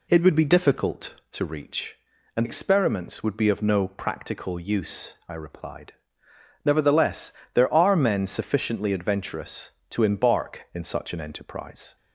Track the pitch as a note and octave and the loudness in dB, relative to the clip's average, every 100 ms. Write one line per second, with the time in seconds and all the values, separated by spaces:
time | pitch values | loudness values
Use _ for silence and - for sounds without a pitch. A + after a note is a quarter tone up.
0 | _ F3 F3+ D#3 D3 F3 - C3 F2+ - | _ 4 6 4 4 4 4 2 -2 -4
1 | - - _ - E2 D2+ - - - - | -10 -12 _ -6 -4 -6 -8 -8 -8 -14
2 | _ _ _ - A2+ - - G3 F3+ G2+ | _ _ _ -4 0 0 2 2 2 -2
3 | F2 - A2 G2+ G#2 G2+ G#2+ G#2 F#2 - | -6 -4 -4 2 2 2 2 2 0 -4
4 | - - - G#2+ - F2 F2 G#2 F#2+ - | -6 -6 -8 -8 -6 -6 -2 -2 0 -4
5 | - - - E2 D2+ - D2+ D2 C#2+ _ | -6 -12 -12 -10 -10 -12 -14 -12 -18 _
6 | _ _ _ - _ _ D3 D3 D3 D3+ | _ _ _ -20 _ _ 0 2 4 4
7 | B2 - - - - - B2+ D3+ F#3+ F#3 | 2 -2 -6 -10 -2 2 4 4 4 4
8 | B2+ G2+ G2 - - C#3 - G#2+ G#2 F#2+ | 2 2 0 0 0 -2 0 -4 -2 -2
9 | G2 G2+ - D#2+ - - - _ _ - | 0 -2 -2 -8 -6 -6 -8 _ _ 0
10 | G#2+ G2+ A#2+ G2 - - - F2 E2 - | 2 4 2 2 -2 -14 -12 -6 -4 -4
11 | - E2+ D2+ - - - D2 - - - | -6 -8 -8 -10 -10 -12 -10 -10 -12 -14
12 | _ | _